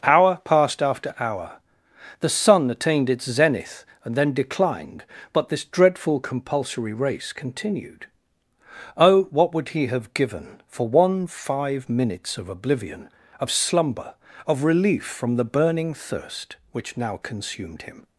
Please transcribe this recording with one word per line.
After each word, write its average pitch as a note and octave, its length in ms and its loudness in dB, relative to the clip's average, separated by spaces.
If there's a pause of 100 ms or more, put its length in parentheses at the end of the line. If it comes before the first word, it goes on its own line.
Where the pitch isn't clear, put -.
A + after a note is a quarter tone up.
Hour F3 400 6
passed D3+ 380 2
after C#3 380 -2
hour, G#2 400 -6 (600)
the D#3+ 80 0
sun E3+ 420 6
attained C#3+ 360 2
its B2+ 220 -2
zenith, B2+ 560 0 (180)
and A#2 120 -6
then C#3+ 180 2
declined, B2+ 720 -2 (280)
but - 180 0
this D3+ 140 -4
dreadful F3+ 560 2
compulsory B2 720 -4
race B2 380 -4
continued. - 760 -8 (920)
Oh, F#3+ 280 8
what E3 280 2
would D#3+ 160 -4
he D3+ 180 0
have A#2 280 -6
given G#2 540 -4
for A#2+ 200 -4
one F3+ 400 4
five C#3 600 -6
minutes A#2 480 -2
of F#2 100 -10
oblivion, G#2 640 -4 (320)
of B2+ 100 -4
slumber, - 600 -2 (340)
of C#3+ 160 0
relief E3+ 420 2
from A#2+ 300 -2
the A#2+ 80 0
burning D#3+ 500 0
thirst - 600 -10 (160)
which - 240 -10
now A2 220 -6
consumed F#2+ 640 -10
him! - 240 -20 (120)